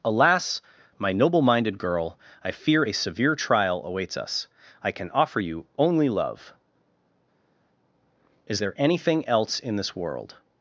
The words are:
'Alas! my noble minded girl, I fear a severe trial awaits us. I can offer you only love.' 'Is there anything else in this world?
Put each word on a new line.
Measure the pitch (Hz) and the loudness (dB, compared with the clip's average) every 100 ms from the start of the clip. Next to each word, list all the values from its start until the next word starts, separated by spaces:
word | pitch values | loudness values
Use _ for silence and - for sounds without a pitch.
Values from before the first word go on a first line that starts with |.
'Alas! | 117 110 151 180 - - _ _ _ _ | 0 4 4 4 -2 -10 _ _ _ _
my | 98 | -2
noble | 95 147 170 | 2 4 4
minded | 131 120 110 95 | 4 4 0 -2
girl, | 90 87 82 - - - | -2 -2 -4 -8 -20 -10
I | 95 | -10
fear | - - 156 | -4 0 2
a | 123 | 0
severe | 104 98 87 135 | -2 -6 0 0
trial | 151 - 117 95 90 | 0 2 2 2 -2
awaits | 90 92 92 - | -4 -6 -6 -8
us. | - - - _ - - | -6 -8 -10 _ -20 -6
I | 104 | -6
can | - 90 | -6 -4
offer | 135 151 120 | 0 0 -2
you | 87 80 - - | -4 -6 -10 0
only | 160 165 143 | 2 4 2
love.' | 95 69 55 - _ _ _ _ _ _ _ _ _ _ _ _ _ _ _ _ _ _ _ - | 0 -4 -6 -18 _ _ _ _ _ _ _ _ _ _ _ _ _ _ _ _ _ _ _ -8
'Is | 104 | -4
there | 101 - | -4 0
anything | 143 175 - 160 - | 0 2 2 0 2
else | 117 110 - | 2 2 -4
in | 127 104 | -4 -4
this | 95 - | -4 -6
world? | 85 64 52 - _ _ | -6 -6 -10 -20 _ _